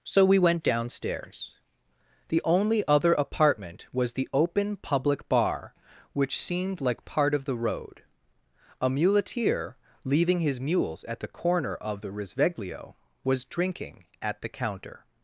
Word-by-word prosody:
So 195 -1 +5
we 195 0 +6
went 170 -2 +4
downstairs. 115 +1 -2 0.7
The 165 - +2
only 205 +6 +3
other 150 +3 +5
apartment 140 - +1
was 125 -1 0
the 130 - -3
open 200 +8 +1
public 145 -4 -1
bar, - - +1 0.4
which 140 -1 +1
seemed 180 0 -1
like 125 -3 -1
part 145 -1 +1
of 145 -2 0
the 135 -3 -1
road. 115 -1 -4 0.8
A 130 - +2
muleteer, 195 - +1 0.3
leaving 170 +6 +3
his 145 -6 0
mules 135 - -1
at 115 0 -7
the - - -6
corner 175 -4 -1
of 105 -2 -6
the 100 -2 -7
Risveglio, 105 - -3 0.3
was 130 -1 +1
drinking 175 - -4 0.2
at - - -4
the - - -4
counter. - - -7
145 Hz, 140 wpm, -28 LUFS, 125-175 Hz, 0.8 s, we